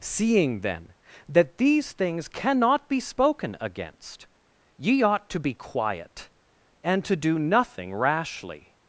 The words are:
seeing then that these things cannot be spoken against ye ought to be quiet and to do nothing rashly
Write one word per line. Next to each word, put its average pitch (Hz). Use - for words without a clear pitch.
seeing 185
then 87
that 165
these 285
things 170
cannot 254
be 269
spoken 254
against 92
ye 226
ought 208
to 185
be 143
quiet -
and 185
to 196
do 160
nothing 156
rashly 120